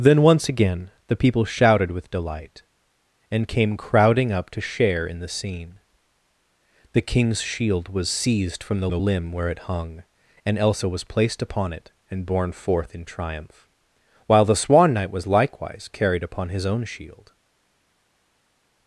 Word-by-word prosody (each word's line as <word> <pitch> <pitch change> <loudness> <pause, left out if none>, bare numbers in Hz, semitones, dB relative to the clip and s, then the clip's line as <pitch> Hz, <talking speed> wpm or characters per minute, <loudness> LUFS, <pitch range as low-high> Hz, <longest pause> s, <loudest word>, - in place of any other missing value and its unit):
Then 150 +3 +7
once 160 -2 +6
again 95 -8 0 0.2
the 120 - +2
people 120 -1 +2
shouted 105 -4 +4
with 90 -5 -9
delight, 80 -4 -8 0.7
and 110 +1 -2
came 105 -2 0
crowding 115 +3 +4
up 90 -2 -4
to - - -9
share 85 -3 0
in 85 -1 -10
the 90 - -10
scene. 90 -1 -8 1.2
The - - +3
King's 115 -4 +1
shield 95 -7 -2
was 95 -2 -3
seized 100 -5 -1
from 105 -2 -3
the 95 -1 -2
the 90 -1 -2
limb 95 -3 -1
where 85 0 -4
it - - -10
hung, 85 -1 -7 0.4
and 105 +1 -1
Elsa 105 -2 +1
was 90 0 -6
placed 110 +2 -1
upon 95 -5 -4
it 80 - -15 0.2
and 95 -2 -7
borne 95 -1 -1
forth 90 -2 -3
in 85 0 -13
triumph, 80 -4 -11 0.6
while 110 -1 +7
the 110 -1 +3
Swan 150 +2 +7
Knight 95 -4 -3
was 95 -2 -6
likewise - - 0
carried 90 -4 -1
upon 90 +1 -7
his 95 0 -5
own 115 +4 -2
shield. - - -15
95 Hz, 160 wpm, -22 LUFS, 90-110 Hz, 1.2 s, Then